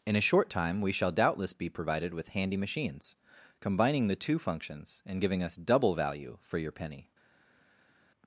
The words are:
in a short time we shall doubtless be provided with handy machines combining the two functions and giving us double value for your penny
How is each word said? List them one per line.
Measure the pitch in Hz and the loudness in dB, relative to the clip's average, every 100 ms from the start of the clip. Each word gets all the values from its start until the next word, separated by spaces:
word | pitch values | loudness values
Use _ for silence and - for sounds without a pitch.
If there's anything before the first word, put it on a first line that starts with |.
in | - | 2
a | 104 | 2
short | - 180 - | 6 4 4
time | 98 85 95 | 0 0 0
we | 98 | 0
shall | - 95 | 2 2
doubtless | 82 127 - 92 | 4 4 2 -6
be | - 85 | -6 -8
provided | - 78 78 87 | -4 -2 -2 -2
with | 85 - | -6 -6
handy | 95 95 98 | -4 -2 -2
machines | 101 - 123 69 - - _ - - _ | -4 -4 -6 -8 -14 -16 _ -20 -20 _
combining | 104 95 120 147 107 | -2 2 2 4 2
the | 92 | 0
two | - 156 | 0 -2
functions | - 82 - 76 76 - | -2 -4 -8 -12 -12 -14
and | - 95 | -8 -2
giving | 95 95 | 0 0
us | 85 | -2
double | - 85 131 117 | -4 2 4 4
value | 80 73 71 65 71 | 2 -2 -4 -10 -14
for | _ 87 | _ -4
your | 78 | -4
penny | - 80 69 - _ _ _ _ _ _ _ _ _ _ _ | -6 -10 -10 -18 _ _ _ _ _ _ _ _ _ _ _